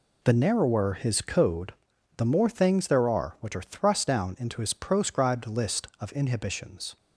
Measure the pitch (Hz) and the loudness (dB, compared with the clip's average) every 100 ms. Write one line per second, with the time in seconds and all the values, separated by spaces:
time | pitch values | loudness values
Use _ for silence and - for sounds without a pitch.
0 | _ _ - 120 156 233 139 113 98 95 | _ _ 2 4 4 2 2 2 2 0
1 | 117 - - - 123 82 92 - _ _ | -2 -2 0 2 2 0 -8 -14 _ _
2 | _ - 117 160 226 - 185 190 180 135 | _ -4 0 2 0 2 2 2 2 2
3 | 120 107 64 - 107 92 - - 202 202 | 2 0 -2 -8 -8 -8 -10 0 0 2
4 | - 123 92 90 120 - 110 - - 196 | 0 0 -2 -4 -6 -4 -6 -6 -2 0
5 | 196 - 131 123 110 110 110 - - _ | 0 0 0 0 -4 -4 -2 -4 -8 _
6 | 104 143 139 117 98 - - 95 - - | -8 -2 -2 -2 -4 -6 -10 -14 -14 -14
7 | _ | _